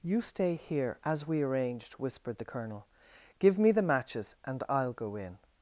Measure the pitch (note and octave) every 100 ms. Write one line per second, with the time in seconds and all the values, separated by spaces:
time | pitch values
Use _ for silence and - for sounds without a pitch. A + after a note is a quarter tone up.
0 | E3+ A3 - - F3+ E3 - D3+ B2+ -
1 | D3+ D#3 D3 D#3+ C#3 C3 B2+ A#2+ - -
2 | B2+ - - A2 A2+ B2 A2+ G#2 - _
3 | - - - _ G3 F#3+ G#3+ A3 F3+ C3+
4 | - A#2 G2+ - - C3 - C3+ B2+ A#2
5 | A2 G#2 F#2 F#2+ _ _